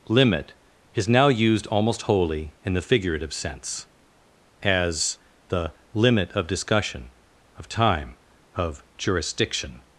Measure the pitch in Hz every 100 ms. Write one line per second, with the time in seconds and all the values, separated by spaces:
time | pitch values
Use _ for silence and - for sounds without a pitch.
0 | - 113 131 80 - - _ _ _ -
1 | 104 123 143 113 113 107 - 104 110 110
2 | - 101 85 78 78 _ 104 92 - 127
3 | 92 78 78 - 80 67 - - - _
4 | _ _ _ _ _ _ 101 92 87 78
5 | - - _ _ _ 92 80 - _ 104
6 | 123 113 87 104 85 92 - 107 - -
7 | 62 _ _ _ _ - - 107 113 82
8 | 69 - _ _ _ - 85 76 _ -
9 | - 90 - - 107 - 69 62 _